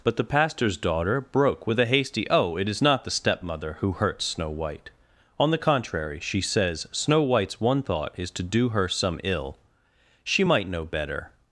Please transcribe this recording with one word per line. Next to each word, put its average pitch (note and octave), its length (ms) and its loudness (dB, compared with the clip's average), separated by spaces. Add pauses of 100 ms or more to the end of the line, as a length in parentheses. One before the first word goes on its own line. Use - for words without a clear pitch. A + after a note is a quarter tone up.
But A#2 140 2
the B2 60 0
Pastor's B2 540 2
daughter F2+ 440 0
broke B2+ 460 0
with A2+ 120 2
a A#2+ 60 6
hasty:" C3 460 0
Oh, F#2 260 2
it G2 100 0
is G#2 160 0
not C#3 220 4
the F#2 80 -8
stepmother D#2+ 720 -2
who G2 100 2
hurts F#2 320 -2
Snow D#2+ 260 -4
White. D#2 420 -6 (500)
On D3 100 4
the D#3+ 80 0
contrary, E2 640 -2
she - 200 -2
says F2+ 520 0
Snow D3+ 280 0
White's B2 380 0
one C3 240 0
thought D#2+ 340 -4
is F2+ 140 -6
to - 140 -6
do A#2 240 2
her G#2 180 0
some E2+ 380 -2
ill."" D2+ 320 -4 (680)
She - 220 0
might C#3 240 2
know E2+ 180 -4
better." D2+ 460 -6 (200)